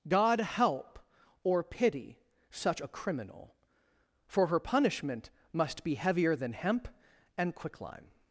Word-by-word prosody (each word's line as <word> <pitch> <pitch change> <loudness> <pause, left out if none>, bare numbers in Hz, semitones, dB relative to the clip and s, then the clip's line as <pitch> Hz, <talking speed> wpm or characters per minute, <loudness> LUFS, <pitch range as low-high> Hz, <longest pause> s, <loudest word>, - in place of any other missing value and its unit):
God 215 +7 +5
help 225 +2 +1 0.4
or 180 -2 +3
pity 225 +7 -1 0.3
such - - -1
a - - -8
criminal, - - -7 0.7
for 190 -3 +4
her 170 -1 +3
punishment 160 - 0 0.2
must 160 -4 -1
be 155 -3 -1
heavier 175 -1 +3
than 130 -5 -5
hemp 210 - -1 0.5
and 175 -2 0
quicklime." - - -11
180 Hz, 125 wpm, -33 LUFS, 160-220 Hz, 0.7 s, God